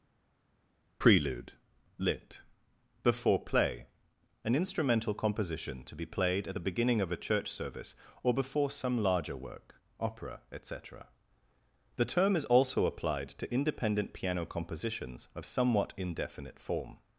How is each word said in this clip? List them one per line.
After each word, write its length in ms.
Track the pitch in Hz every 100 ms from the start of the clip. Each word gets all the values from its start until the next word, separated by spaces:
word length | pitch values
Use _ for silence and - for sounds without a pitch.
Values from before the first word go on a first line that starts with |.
| _ _ _ _ _ _ _ _ _ _
Prelude 520 | 120 95 71 62 - - _ _ _ -
(lit. 440 | 92 76 - - - _ _ _ _ _
before 380 | 123 113 117 95
play) 440 | - 127 85 58 57 _ _ _ _ _
an 100 | 113
instrumental 600 | 131 185 - 143 113 110
composition 680 | 101 107 104 90 80 - 65
to 120 | 64 80
be 80 |
played 420 | 82 - 92 92 95
at 120 |
the 120 | 92 90
beginning 360 | 90 120 113
of 80 | 90
a 120 | 85
church 280 | - 104 -
service, 440 | - 71 64 - - - -
or 100 | 127
before 380 | 120 127 151 143
some 320 | - 127 123
larger 340 | 101 90 80 67
work 420 | 64 50 - - _ -
(opera, 420 | 113 113 65 55 _
et 140 | 76
cetera). 440 | - 67 - 55 - _ _ _ _ _ _ _ _ -
The 100 | 120
term 280 | - 196
is 120 | 185 -
also 400 | 123 135 - 90
applied 420 | - 82 73 69 -
to 160 | -
independent 640 | 123 147 - 113 104 101
piano 320 | - 92 90 82
compositions 840 | - 82 78 113 - 64 60 -
of 100 | -
somewhat 500 | - - 127 110 92 -
indefinite 640 | 90 78 73 - 67 -
form. 380 | - 85 62 57 _